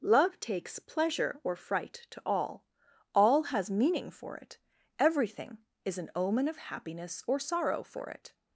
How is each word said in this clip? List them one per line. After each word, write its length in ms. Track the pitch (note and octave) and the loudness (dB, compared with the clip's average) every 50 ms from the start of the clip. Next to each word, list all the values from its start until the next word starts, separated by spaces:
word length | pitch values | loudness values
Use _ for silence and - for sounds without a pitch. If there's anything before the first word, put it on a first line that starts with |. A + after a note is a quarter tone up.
Love 380 | - G3 G#3+ C4 E4+ F#4+ - _ | 4 6 6 6 6 4 0 _
takes 400 | - - G3 F3+ - - - - | -6 -4 -4 -4 -6 -8 -16 -16
pleasure 600 | _ - - D#4 D#4+ E4 - - D#3 C#3+ - D4 _ | _ -8 -2 0 0 0 0 -2 -2 -2 -4 -4 _
or 120 | F3+ F3 | -6 -6
fright 520 | - - - G3+ F3 - - - - - _ | -6 -6 -4 -4 -4 -4 -6 -14 -18 -18 _
to 120 | - - _ | -18 -8 _
all, 400 | - G#3 F#3 D3 - - G3+ _ _ _ _ _ _ _ _ _ _ - | -2 0 0 0 -4 -6 -14 _ _ _ _ _ _ _ _ _ _ 4
all 300 | G3+ G3+ A3+ C4+ D4+ D4+ | 6 6 8 6 4 2
has 260 | - C#4+ G#3+ F3+ - | 0 -2 -2 -2 0
meaning 400 | G3 G3+ B3 E4 F#4 - - - | 2 2 4 4 2 0 -4 -8
for 260 | - - - - - | -14 -12 -12 -10 -10
it, 220 | - - _ - _ _ _ _ _ _ _ _ | -12 -14 _ -20 _ _ _ _ _ _ _ _
everything 640 | - C4 D#4+ E4 D4 A#3+ G3 - - - - - - _ _ _ _ _ | 2 2 4 4 4 0 0 -2 -10 -12 -12 -14 -18 _ _ _ _ _
is 120 | F#3+ F3 | -6 -4
an 120 | F#3 E3 - _ | -4 -8 -6 _
omen 320 | F3+ F#3 G3 G#3+ B3 C4+ | -2 0 2 2 2 0
of 100 | C#4+ - | 0 -2
happiness 680 | - - - D3 D#3+ - E3 E3 E3+ F3 F3+ - - - | -6 -10 -10 -10 -8 -8 -10 -8 -8 -8 -10 -10 -8 -2
or 120 | - C4 C#4 | -2 -2 -2
sorrow 440 | - - E4+ F4 D#4+ F#3+ - - - | 0 -2 -2 0 0 0 0 -2 -4
for 260 | - - - - - | -8 -8 -8 -8 -8
it. 240 | - - _ - _ _ _ _ _ | -10 -12 _ -20 _ _ _ _ _